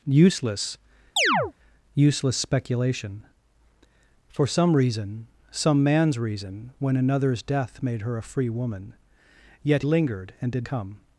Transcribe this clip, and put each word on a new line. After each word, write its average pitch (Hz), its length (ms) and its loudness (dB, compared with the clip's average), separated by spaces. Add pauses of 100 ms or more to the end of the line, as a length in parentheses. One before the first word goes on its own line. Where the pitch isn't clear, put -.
Useless, 139 720 4 (1160)
useless 139 420 2
speculation! 123 880 -4 (1080)
For 143 160 0
some 175 280 4
reason, 113 520 0 (240)
some 143 320 2
man's 151 340 2
reason, 107 640 -8
when 135 160 0
another's 131 480 0
death 139 400 -4
made 117 180 -4
her 117 160 -6
a 113 60 -8
free 127 260 -4
woman, 110 460 -6 (680)
yet 143 200 2
lingered 135 580 0
and 123 120 -2
did 120 140 -4
come. 104 340 -8 (200)